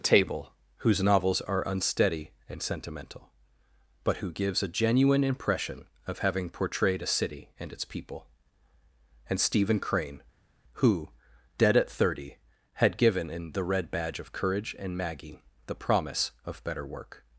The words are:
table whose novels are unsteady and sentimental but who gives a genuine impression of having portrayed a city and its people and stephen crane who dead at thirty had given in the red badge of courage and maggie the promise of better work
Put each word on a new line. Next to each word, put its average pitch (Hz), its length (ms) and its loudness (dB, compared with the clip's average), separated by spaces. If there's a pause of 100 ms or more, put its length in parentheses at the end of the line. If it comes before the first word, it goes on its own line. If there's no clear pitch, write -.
table 85 500 4 (260)
whose 98 260 2
novels 95 380 4
are 95 260 -2
unsteady 92 640 0 (180)
and 85 140 -8
sentimental - 680 -8 (760)
but 95 140 2
who 87 140 -4
gives 98 300 -2
a 95 60 -2
genuine 131 560 4
impression 95 600 -2 (220)
of 92 120 -6
having 92 300 0
portrayed 95 520 0
a 82 60 -6
city - 420 -4 (100)
and 82 100 -8
its 71 140 -10
people - 420 -10 (1040)
and 95 120 0
stephen 104 380 2
crane 76 440 -2 (520)
who 92 360 4 (480)
dead 107 200 6
at - 120 2
thirty 76 460 -2 (380)
had 98 240 2
given 92 320 2
in 82 240 -8
the 95 100 -2
red 92 260 -2
badge 82 300 -4
of - 140 -12
courage 98 440 -2
and 92 200 -6
maggie 82 440 -8 (260)
the - 80 -4
promise 80 560 0 (140)
of - 200 -10
better 73 200 -4
work - 400 -12 (140)